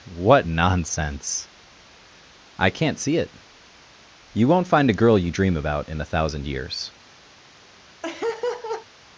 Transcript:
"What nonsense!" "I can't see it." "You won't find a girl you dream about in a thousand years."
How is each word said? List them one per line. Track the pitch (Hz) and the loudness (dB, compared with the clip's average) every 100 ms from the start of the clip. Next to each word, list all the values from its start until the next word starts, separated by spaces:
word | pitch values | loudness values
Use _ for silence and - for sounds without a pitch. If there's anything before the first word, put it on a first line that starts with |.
"What | - 85 95 135 | -16 -2 4 4
nonsense!" | 82 82 87 92 80 - 76 71 - - - - - - - - - - - - - - | 4 0 2 2 -2 -6 -6 -8 -10 -10 -12 -20 -20 -20 -20 -20 -20 -20 -20 -20 -20 0
"I | 95 | 0
can't | - 156 - | 0 -4 -2
see | - 156 | -2 -2
it." | - - - - - - - - - - - | -4 -10 -20 -20 -20 -20 -20 -20 -20 -20 -8
"You | 101 123 | 0 4
won't | 180 180 | 4 4
find | 156 139 | 2 4
a | |
girl | 90 117 107 | 4 6 6
you | 87 | 2
dream | 80 95 80 | 0 2 2
about | 73 73 - | -2 -4 -6
in | 78 | -8
a | |
thousand | 76 82 80 73 71 | -4 -2 -2 -4 -6
years." | 65 67 - - - - - - - - - - - - - 330 - 453 440 480 427 440 440 - - - | -8 -8 -12 -14 -18 -20 -20 -20 -20 -20 -20 -20 -20 -20 -14 -12 -6 -6 -4 -6 -6 -8 -10 -12 -20 -20